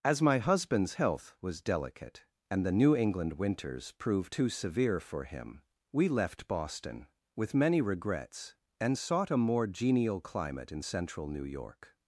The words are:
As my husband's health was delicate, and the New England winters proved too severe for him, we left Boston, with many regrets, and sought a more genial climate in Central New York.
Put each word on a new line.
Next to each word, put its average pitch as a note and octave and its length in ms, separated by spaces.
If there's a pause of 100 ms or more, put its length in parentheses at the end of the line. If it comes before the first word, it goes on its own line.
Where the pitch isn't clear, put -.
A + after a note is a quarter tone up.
As C#3+ 160
my C#3+ 200
husband's A#2+ 560
health G2+ 480
was F2 200
delicate, C#2+ 600 (260)
and F#2+ 160
the F#2 60
New C3+ 240
England F#2 380
winters D2+ 680
proved G2 340
too B2+ 200
severe G2+ 500
for C#2+ 240
him, B1+ 380 (280)
we D#3+ 160
left A#2 400
Boston, D2+ 600 (280)
with A2 200
many D#3 260
regrets, F#2+ 760 (220)
and B2 200
sought F3+ 320
a C#3+ 80
more A#2 280
genial A2+ 540
climate C#2 500
in D2+ 120
Central E2+ 480
New D2 160
York. C2+ 500 (140)